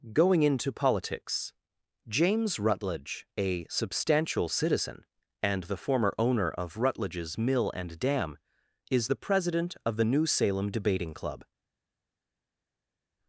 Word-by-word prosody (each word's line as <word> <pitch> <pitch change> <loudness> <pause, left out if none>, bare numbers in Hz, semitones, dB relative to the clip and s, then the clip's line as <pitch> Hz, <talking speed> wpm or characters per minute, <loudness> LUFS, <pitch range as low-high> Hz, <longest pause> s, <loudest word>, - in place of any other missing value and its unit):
GOING 170 +1 +6
INTO 140 -5 +3
POLITICS - - -1 0.5
James 180 - +2
Rutledge, 100 -8 -2
a 90 -4 -1
"substantial" 155 - +1
citizen, - - 0 0.4
and 100 -3 0
the 100 +2 -4
former 120 -3 +1
owner 115 -6 +2
of 90 +3 -7
Rutledge's 95 -9 -2
mill 120 +1 +1
and 85 -3 -7
dam, 130 - -1 0.5
is 125 -2 +2
the 135 - +1
president 175 -3 0
of 115 -1 -1
the 115 - +3
New 140 +8 +3
Salem 100 -7 +2
debating 95 -7 -1
club. - - -8
115 Hz, 115 wpm, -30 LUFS, 95-145 Hz, 0.5 s, GOING